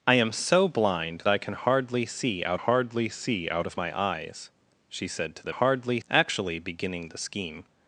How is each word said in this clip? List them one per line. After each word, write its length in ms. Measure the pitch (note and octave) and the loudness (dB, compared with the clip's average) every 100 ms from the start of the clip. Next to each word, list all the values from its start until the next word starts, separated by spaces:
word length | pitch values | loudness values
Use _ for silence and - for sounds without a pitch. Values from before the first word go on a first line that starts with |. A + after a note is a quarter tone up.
| - | 6
"I 80 | |
am 160 | B2+ A2+ | 6 4
so 360 | A2 - F3 F#3+ | 0 4 4 6
blind 560 | A#2+ G#2+ F2 E2 E2+ G#2 | 4 2 2 -2 0 2
I 100 | G2+ | 2
can 160 | - | 0
hardly 500 | G2+ - C3+ B2 B2 A2+ | -2 2 2 2 -2 -2
see 380 | - C3 F2+ | -2 -2 -2
out 160 | E2+ | -2
hardly 520 | F2+ - B2 B2 A#2 A2+ | 0 2 2 2 -2 -2
see 400 | - - G#2 E2 | -2 -2 -2 -2
out 160 | E2 F2 | -2 -2
of 140 | - | -4
my 200 | E2+ - | -4 0
eyes," 520 | G2 E2 D#2+ - - _ _ _ _ | -2 -2 -8 -14 -18 _ _ _ _
she 180 | - F#2 | -8 -8
said 280 | - E2 | -4 -6
to 80 | - | -6
the 100 | E2+ | -10
hardly, 500 | - B2 C3 A#2+ A#2+ - | 0 2 2 0 -4 2
actually 480 | D3 D#3+ - F#2 E2 | 0 2 -2 -2 -4
beginning 500 | E2+ E2+ F#2+ F2 E2 | -6 -4 -4 -4 -8
the 100 | - | -10
scheme. 460 | - G#2 F2+ D#2 - _ | -8 -6 -8 -10 -18 _